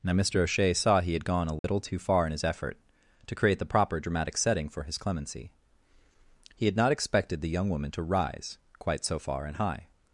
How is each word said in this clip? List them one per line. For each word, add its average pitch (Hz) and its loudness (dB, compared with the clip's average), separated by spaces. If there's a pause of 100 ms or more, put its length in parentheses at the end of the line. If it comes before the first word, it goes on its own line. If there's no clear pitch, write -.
Now 90 0
Mister 95 4
O'Shea 90 4
saw 98 4
he 87 -2
had 82 -2
gone 90 0
a 78 -4
little 95 -2
too 95 -6
far 92 2
in 80 -4
his 78 -4
effort - -4 (500)
to - -6
create 101 4
the 87 -2
proper 95 2
dramatic 80 -2
setting 87 0
for 73 -8
his 76 -8
clemency. 78 -6 (1040)
He 117 -2
had 101 2
not 117 4
expected 95 0
the 82 -2
young 90 0
woman 71 -2
to 85 -6
"rise" 85 -2 (220)
quite 78 -2
so 80 -2
far 69 -4
and 76 -8
high. 90 -4 (260)